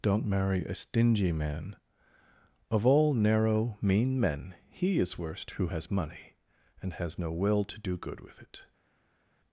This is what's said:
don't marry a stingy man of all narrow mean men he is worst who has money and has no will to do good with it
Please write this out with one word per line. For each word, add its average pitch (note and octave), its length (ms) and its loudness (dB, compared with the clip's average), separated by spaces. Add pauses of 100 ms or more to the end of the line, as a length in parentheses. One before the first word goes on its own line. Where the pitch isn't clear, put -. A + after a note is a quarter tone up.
don't G#2 240 2
marry F#2+ 400 2
a - 80 -6
stingy A2 580 2
man D#2 440 -2 (960)
of A2 160 2
all D3+ 260 4
narrow A2 720 2
mean A#2 360 2
men E2 360 -2 (120)
he F#3 300 -2
is F#2+ 220 -2
worst - 320 -8
who F#2 160 -2
has E2 260 -4
money F2 440 -6 (460)
and F#2 120 -6
has E2+ 260 -6
no E2 140 -4
will G2+ 320 0
to - 160 -14
do F2+ 160 -4
good - 260 -8
with - 220 -20
it - 240 -20 (880)